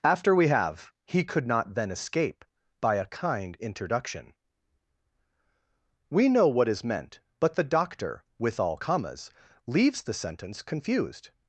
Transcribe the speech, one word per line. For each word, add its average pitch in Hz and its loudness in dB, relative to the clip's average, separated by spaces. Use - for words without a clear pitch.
After 180 4
we 175 6
have, 95 0
'he 175 0
could 143 -2
not 113 0
then 107 -2
escape, - -4
by - 2
a 95 0
kind 98 -6
introduction.' 104 -6
We 220 4
know 247 6
what 123 4
is 107 -2
meant; 101 -6
but 160 2
the 180 0
Doctor, 143 -4
with 113 -2
all 85 0
commas, 107 -6
leaves 226 0
the 110 -6
sentence 92 -8
confused. 156 -6